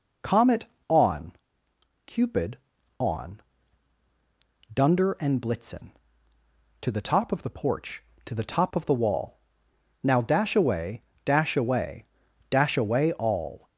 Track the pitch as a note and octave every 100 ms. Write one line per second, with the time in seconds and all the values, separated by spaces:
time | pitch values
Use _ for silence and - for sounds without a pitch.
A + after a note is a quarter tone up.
0 | _ _ - G3+ B3+ A3+ - _ - D#3+
1 | A2 D#2 D#2+ - _ _ _ _ _ _
2 | - - A#3+ F#3+ B2 B2 _ _ _ _
3 | A#2 D#2+ C#2+ G2+ _ _ _ _ _ _
4 | _ _ _ _ _ _ _ A2 C#3 F3+
5 | F#3+ - C#3+ C3 A2+ A#2 - - - _
6 | _ _ _ _ _ _ _ _ - G#2
7 | - E3+ A3+ F3 - - C#3+ F#2+ - -
8 | _ _ - A2+ A2+ - F3+ F3 - C3
9 | A2+ E2 - _ _ _ _ _ _ _
10 | C3+ B2+ A#2 D#3 G#3+ A3 D3 F2 E2+ A2+
11 | _ _ - C#3+ D#3 - A#2 B2 D#2+ -
12 | _ _ _ _ _ C3 C#3+ - G#2 A#2+
13 | D#3 - A2+ F#2+ D2 - _